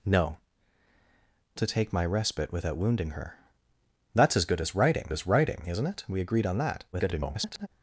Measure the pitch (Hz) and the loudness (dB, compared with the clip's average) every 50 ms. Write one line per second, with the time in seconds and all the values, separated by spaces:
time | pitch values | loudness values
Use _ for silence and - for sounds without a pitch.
0 | _ 101 98 92 82 - 76 - _ _ _ _ _ _ _ _ _ _ _ _ | _ 4 4 4 4 2 -4 -10 _ _ _ _ _ _ _ _ _ _ _ _
1 | _ _ _ _ _ _ _ _ _ _ _ - 110 - - 113 110 - - 90 | _ _ _ _ _ _ _ _ _ _ _ -4 -4 -2 0 0 0 2 2 0
2 | 87 85 92 110 107 - - - 78 - - 87 82 85 71 80 92 113 120 104 | 2 2 0 0 0 -2 -2 -2 -4 -2 -2 -4 -2 -2 -2 0 0 2 2 0
3 | 82 78 76 78 76 - - - _ _ _ _ _ _ _ _ _ _ _ _ | -2 -4 -6 -8 -10 -10 -14 -18 _ _ _ _ _ _ _ _ _ _ _ _
4 | _ _ _ 110 135 - - 104 82 - 92 80 80 - - 95 120 156 160 - | _ _ _ 6 6 6 6 0 2 2 0 0 0 -2 2 2 2 2 2 0
5 | - - 78 - - 87 98 135 156 - - - 80 85 85 101 127 175 202 - | -4 -4 -6 -4 0 2 4 4 4 2 -2 -6 -6 -6 -4 -2 -2 -4 -4 -6
6 | - - 95 95 92 - 113 113 107 92 90 110 151 139 - - - _ - 90 | -8 -4 -4 -2 -2 2 2 2 2 2 0 0 -2 -2 -4 -6 -12 _ -2 -2
7 | 90 90 87 78 - - - - - - - - 208 - _ _ | 0 0 0 -2 -2 -4 -4 -6 -6 -6 -8 -12 -12 -14 _ _